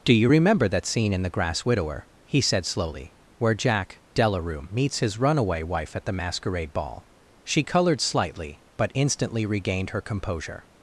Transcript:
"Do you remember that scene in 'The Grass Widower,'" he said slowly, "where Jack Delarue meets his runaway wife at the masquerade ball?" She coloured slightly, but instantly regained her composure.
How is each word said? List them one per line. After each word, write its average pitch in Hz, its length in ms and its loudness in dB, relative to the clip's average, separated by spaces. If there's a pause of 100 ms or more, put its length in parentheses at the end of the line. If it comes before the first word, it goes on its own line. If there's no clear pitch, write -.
"Do 131 100 6
you 113 160 6
remember 160 420 6
that 90 160 0
scene 110 260 0
in 92 120 0
'The 90 60 -2
Grass 85 360 -2
Widower,'" 85 420 -2 (160)
he - 160 0
said 101 260 0
slowly, 78 480 -6 (240)
"where 113 160 2
Jack 104 460 0 (160)
Delarue 85 560 0
meets 131 280 -2
his 107 200 -2
runaway 120 420 2
wife 82 320 -4
at - 120 -8
the 107 80 -4
masquerade 87 580 -4
ball?" 71 380 -6 (340)
She 147 220 0
coloured 180 340 2
slightly, 80 640 -4 (160)
but 107 180 0
instantly 131 500 0
regained 95 440 -2
her 104 120 -4
composure. - 680 -6 (140)